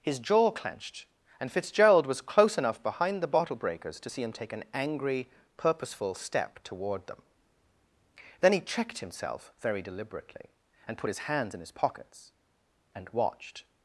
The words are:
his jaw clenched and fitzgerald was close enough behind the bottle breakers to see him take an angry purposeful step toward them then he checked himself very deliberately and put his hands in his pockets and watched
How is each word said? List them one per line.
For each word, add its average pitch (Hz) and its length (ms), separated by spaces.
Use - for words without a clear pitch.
his 139 180
jaw 214 320
clenched - 560
and 127 120
fitzgerald 196 540
was 131 160
close - 360
enough 120 260
behind 175 400
the 156 40
bottle 160 280
breakers 85 460
to 120 80
see 123 160
him 113 80
take 110 220
an 107 100
angry 135 560
purposeful 110 600
step - 480
toward 98 440
them - 140
then 190 120
he 185 60
checked - 400
himself - 520
very 104 200
deliberately 92 680
and 113 100
put 120 120
his 101 120
hands 135 340
in 90 60
his 82 120
pockets - 600
and 92 160
watched - 560